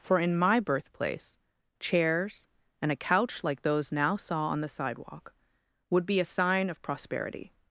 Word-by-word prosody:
For 185 -1 +3
in 175 0 +2
my 185 +7 +5
birthplace 140 - -3 0.4
chairs 170 +3 +1 0.3
and 150 - +1
a - - +1
couch 185 - +1
like 145 -5 -2
those 150 -2 0
now 150 +4 +2
saw 165 -6 -3
on 150 - -1
the 150 - -3
sidewalk 145 - -8 0.6
would 180 0 +3
be 200 0 +2
a 180 - +2
sign 185 +2 +2
of 165 - -9
prosperity. 145 -1 -6
170 Hz, 165 wpm, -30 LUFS, 150-185 Hz, 0.6 s, my